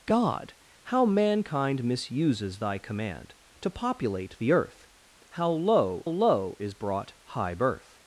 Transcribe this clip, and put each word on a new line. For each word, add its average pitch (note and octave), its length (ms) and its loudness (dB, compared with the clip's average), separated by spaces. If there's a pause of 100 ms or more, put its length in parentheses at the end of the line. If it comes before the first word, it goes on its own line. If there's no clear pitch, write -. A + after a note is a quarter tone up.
God! G#3+ 460 2 (320)
how B3+ 200 4
mankind G3 760 2
misuses A#2+ 760 0
Thy G2+ 200 -2
command, G#2 560 -8 (260)
To - 80 -2
populate A#2 680 -4
the A#2 120 2
earth! - 360 0 (440)
How E3+ 180 -2
low D#3+ 560 2
low E3 540 0
is G2+ 160 -6
brought G2+ 400 -4 (100)
high F#2 300 -4
birth! G#2+ 520 -4